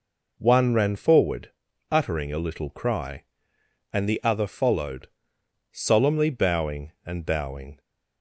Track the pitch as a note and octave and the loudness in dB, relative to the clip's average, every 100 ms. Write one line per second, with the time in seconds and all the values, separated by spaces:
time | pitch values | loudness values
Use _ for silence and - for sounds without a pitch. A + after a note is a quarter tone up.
0 | _ _ _ _ G#2+ B2 B2 A2+ G#2 G2+ | _ _ _ _ 4 4 4 2 2 0
1 | - D#3+ E2+ B1+ - _ _ _ _ D#3 | 4 4 4 -4 -10 _ _ _ _ -2
2 | - D#2+ D2 D2+ E2+ - D2+ - B2 G2+ | 0 -4 -2 -4 -4 -4 -8 -4 -4 -4
3 | C#2 C2+ _ _ _ _ _ _ _ G#2 | -6 -12 _ _ _ _ _ _ _ -2
4 | G2+ G#2+ A#2 G#2+ G#2 - C3 F#2 D2 C2 | 0 0 0 0 -4 0 0 0 -2 -10
5 | - _ _ _ _ _ _ - - A2 | -14 _ _ _ _ _ _ -12 2 4
6 | C3+ D#3 D#3 B2 F#2 E2+ D2+ D2 D2 _ | 4 2 -2 0 0 0 -2 -6 -10 _
7 | - F2 D#2+ D#2 C#2 C2+ C2+ C#2+ _ _ | -8 -6 -2 -4 -4 -10 -12 -18 _ _
8 | _ _ | _ _